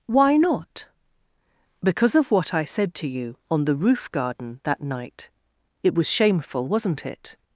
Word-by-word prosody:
"Why 275 +5 +5
not?" 335 +3 0 1.0
"Because 230 - +2
of 310 -6 +4
what 190 -4 +2
I 160 -1 +1
said 200 +3 -3
to 150 - -5
you 125 -2 -7
on 155 -3 +1
the 150 -1 +2
roof 235 - +1
garden 125 -3 -5
that 145 - -2
night. 130 -4 -8 0.5
It - - +3
was 165 -2 +2
shameful, 165 - +2
wasn't 205 -7 -2
it?" - - -10
165 Hz, 160 wpm, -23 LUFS, 135-220 Hz, 1.0 s, Why